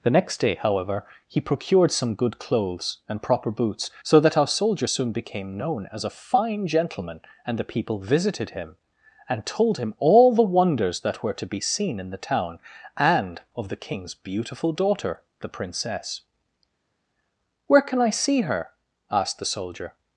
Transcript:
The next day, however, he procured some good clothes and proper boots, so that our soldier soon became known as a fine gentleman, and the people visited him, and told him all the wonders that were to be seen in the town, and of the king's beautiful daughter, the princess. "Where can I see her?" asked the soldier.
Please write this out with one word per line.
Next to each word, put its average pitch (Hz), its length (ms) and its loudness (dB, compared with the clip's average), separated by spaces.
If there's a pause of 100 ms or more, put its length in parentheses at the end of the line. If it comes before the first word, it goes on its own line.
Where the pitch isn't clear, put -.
The 120 60 4
next 143 280 2
day, 104 180 2
however, 98 500 -2 (220)
he - 120 -2
procured 175 520 2
some 117 240 -2
good 120 240 -2
clothes 98 680 -2
and 107 140 -8
proper 120 300 0
boots, 110 400 -4 (120)
so - 160 8
that 151 180 4
our 147 100 4
soldier 202 400 0
soon 120 260 -2
became 98 460 -8
known 120 340 -6
as 107 140 -8
a 101 40 -2
fine 208 580 -2
gentleman, 147 540 -2 (240)
and 117 120 -4
the 123 80 -4
people 110 340 -4
visited 131 520 -2
him, 90 260 -10 (500)
and 110 180 -4
told 220 320 0
him 110 220 -4
all 233 340 8
the 226 100 4
wonders 180 580 2
that - 220 -4
were 110 100 -2
to - 120 -8
be 98 140 -6
seen 147 400 -4
in 92 120 -8
the 95 60 -8
town, 90 420 -4 (380)
and 135 440 0 (140)
of 104 140 -6
the 104 80 -6
king's 92 380 -10
beautiful 110 560 -4
daughter, 185 500 -2 (200)
the - 80 -8
princess. - 720 -8 (1400)
"Where 277 160 8
can 262 180 -2
I 240 100 4
see 277 320 0
her?" 107 280 -2 (400)
asked 101 300 -2
the - 120 -6
soldier. 90 420 -8 (240)